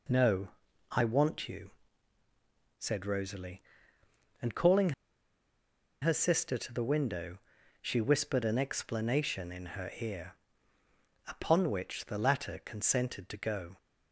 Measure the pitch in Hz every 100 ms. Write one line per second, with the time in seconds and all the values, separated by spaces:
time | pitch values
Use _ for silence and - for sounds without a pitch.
0 | - 127 123 95 98 - _ _ _ -
1 | 117 123 151 - - 92 92 - _ _
2 | _ _ _ _ _ _ _ _ - 104
3 | 98 101 95 95 90 92 _ - - _
4 | _ _ _ _ 123 - 175 196 190 139
5 | _ _ _ _ _ _ _ _ _ _
6 | 156 151 - 160 - 123 - 120 117 151
7 | 131 90 85 90 _ _ - _ - 120
8 | 113 143 - 131 110 113 139 - - 113
9 | 113 139 147 - 87 90 90 101 90 -
10 | 113 92 87 - _ _ _ _ _ _
11 | _ _ - - - 170 175 95 - -
12 | - 104 120 139 - - - 107 - 127
13 | 127 - 92 101 113 104 85 98 _ _
14 | _